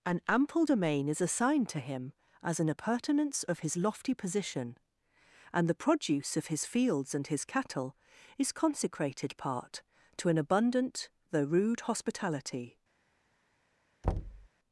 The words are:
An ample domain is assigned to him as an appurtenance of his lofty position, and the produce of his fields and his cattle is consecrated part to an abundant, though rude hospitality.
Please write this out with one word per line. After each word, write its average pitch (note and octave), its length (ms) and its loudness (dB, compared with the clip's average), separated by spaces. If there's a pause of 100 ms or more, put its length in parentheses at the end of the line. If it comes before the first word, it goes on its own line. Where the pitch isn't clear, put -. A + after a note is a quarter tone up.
An F3 240 0
ample C#4+ 380 4
domain D#3 460 4
is D3+ 100 0
assigned A#3+ 500 2
to D3+ 120 -4
him C3 320 -8 (280)
as E3 200 -2
an D#3+ 80 4
appurtenance C#4 720 0
of - 160 -2
his - 160 -4
lofty G#3+ 380 -2
position, E3 640 -4 (760)
and E3+ 160 2
the E3 80 2
produce E3+ 640 0
of D#3 100 -4
his D#3 180 -2
fields G#3+ 480 0
and C#3+ 140 -2
his D3 160 -2
cattle C#3+ 540 -4 (400)
is C4+ 160 0
consecrated E3 840 -2
part - 480 -6 (320)
to - 140 0
an E3 80 4
abundant, A#3+ 760 2 (200)
though D3+ 120 2
rude F#3+ 380 2
hospitality. D3+ 1000 -4 (1900)